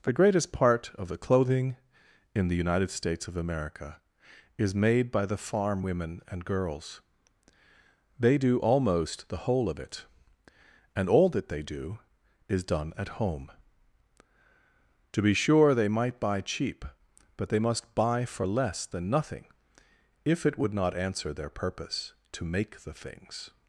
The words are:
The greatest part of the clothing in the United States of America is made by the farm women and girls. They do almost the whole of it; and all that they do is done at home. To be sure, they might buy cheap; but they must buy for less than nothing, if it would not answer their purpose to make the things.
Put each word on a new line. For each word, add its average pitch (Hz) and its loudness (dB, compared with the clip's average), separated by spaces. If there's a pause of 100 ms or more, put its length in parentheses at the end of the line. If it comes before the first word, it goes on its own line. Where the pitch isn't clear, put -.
The 127 0
greatest 180 4
part 120 4
of 90 -8
the 90 -6
clothing 131 2 (580)
in 95 2
the 87 2
United 87 2
States - -4
of 90 -8
America 78 -6 (560)
is 101 0
made 117 2
by 101 0
the 101 -2
farm 101 -2
women 87 -6
and 90 -8
girls. 90 -6 (1160)
They 123 4
do 123 4
almost 104 0
the - -10
whole 127 0
of 73 -4
it; - -14 (920)
and 95 0
all 160 8
that 104 -4
they 78 -6
do 76 -8 (500)
is 95 -2
done 78 -2
at - -8
home. 78 -4 (1600)
To 107 0
be 104 6
sure, 151 6
they 107 2
might 120 -2
buy 101 -2
cheap; - -6 (500)
but - -6
they 110 2
must 117 -2
buy 120 0
for - -4
less 107 -2
than 90 -6
nothing, 135 -4 (760)
if 160 0
it 139 0
would 107 0
not 95 0
answer 92 -4
their 73 -8
purpose - -8 (180)
to - -10
make 92 -4
the 78 -12
things. - -16 (200)